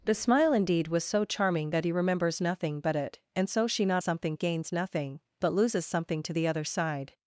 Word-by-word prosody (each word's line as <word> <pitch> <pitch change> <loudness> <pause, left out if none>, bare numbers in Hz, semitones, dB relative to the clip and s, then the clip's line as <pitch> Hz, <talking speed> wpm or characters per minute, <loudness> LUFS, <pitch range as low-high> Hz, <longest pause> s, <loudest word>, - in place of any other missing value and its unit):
The 220 - +2
smile 250 +8 +5
indeed 180 - +2
was 170 0 0
so 210 +5 +1
charming 180 -8 0
that 165 +1 0
he 170 - +1
remembers 175 -1 +1
nothing 170 -4 -2
but 155 +1 -1
it, 145 -2 -4
and 185 +1 +1
so 220 +3 +1
she 225 -3 +1
not 185 -1 +2
something 165 -3 -2
gains 165 +1 -3
nothing, 160 -5 -3 0.2
but 175 -3 +1
loses 200 -3 +2
something 165 -2 -3
to 170 +1 -5
the 165 0 0
other 160 -1 -1
side. 150 -6 -3
170 Hz, 210 wpm, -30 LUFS, 160-190 Hz, 0.2 s, smile